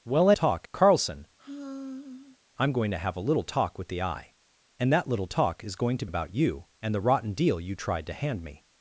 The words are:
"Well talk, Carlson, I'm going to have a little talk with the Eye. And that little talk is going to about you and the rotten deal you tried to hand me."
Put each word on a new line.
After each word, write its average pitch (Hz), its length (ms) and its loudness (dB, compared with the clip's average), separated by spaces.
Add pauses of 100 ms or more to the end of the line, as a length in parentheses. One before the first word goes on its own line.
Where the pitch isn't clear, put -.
"Well 156 280 4
talk, 131 420 2
Carlson, 131 520 4 (1300)
I'm 139 140 2
going 117 180 0
to 95 80 -2
have 90 180 -2
a 92 60 -4
little 120 220 2
talk 98 340 -2
with 92 120 -8
the 87 120 -4
Eye. 90 320 -4 (460)
And 123 120 2
that 165 160 2
little 104 200 -2
talk 101 360 0
is 104 120 -8
going 120 240 -2
to 117 60 -4
about 85 300 -6
you 113 320 0 (160)
and 110 100 -2
the 101 80 0
rotten 110 320 0
deal 117 260 2
you 90 160 -6
tried 85 320 -4
to 82 60 -8
hand 123 300 -4
me." 73 200 -14 (180)